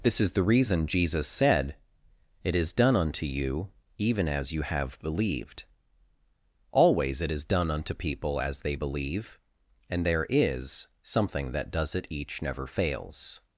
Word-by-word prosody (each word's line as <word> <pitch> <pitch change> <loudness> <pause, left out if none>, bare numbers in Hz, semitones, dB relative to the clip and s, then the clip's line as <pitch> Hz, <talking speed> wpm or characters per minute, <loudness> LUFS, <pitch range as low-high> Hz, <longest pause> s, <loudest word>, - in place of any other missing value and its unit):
This 120 -3 +8
is 100 -5 +4
the 100 - +1
reason 105 -6 +3
Jesus 85 0 +3
said 70 +3 +4 0.7
"It 90 - -2
is 85 -1 +2
done 125 +2 +4
unto 80 -5 -1
you 70 +6 -4 0.3
even 105 -4 0
as 70 -3 -2
you 80 -2 -3
have 70 -2 -4
believed." 85 +7 -4 1.1
Always 65 -1 +4
it - - -2
is 75 -1 -1
done 90 -1 0
unto 75 0 -3
people 70 -2 -4
as 70 +1 -1
they 75 - -2
believe, 75 +8 -6 0.5
and 85 -1 -2
there 80 -1 +1
is 65 +1 +2
Something 70 -3 0
that - - -5
does 80 +1 -1
it 90 - -4
each 75 -2 -7
never - - -6
fails. - - -2
80 Hz, 155 wpm, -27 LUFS, 70-90 Hz, 1.1 s, This